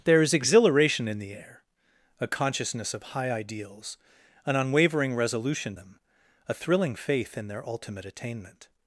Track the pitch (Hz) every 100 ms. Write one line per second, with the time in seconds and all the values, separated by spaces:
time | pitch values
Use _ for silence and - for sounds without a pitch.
0 | - 160 156 160 123 220 220 143 151 -
1 | 113 107 98 101 - - _ _ _ _
2 | _ _ 120 - 135 127 123 120 104 107
3 | - 139 127 113 107 107 101 101 - -
4 | _ _ _ _ - 135 131 143 165 156
5 | 135 120 117 117 123 151 - 95 95 98
6 | _ _ _ _ - - - 185 170 107
7 | - 139 101 - 104 104 123 117 - 98
8 | 95 - 120 113 90 _ - _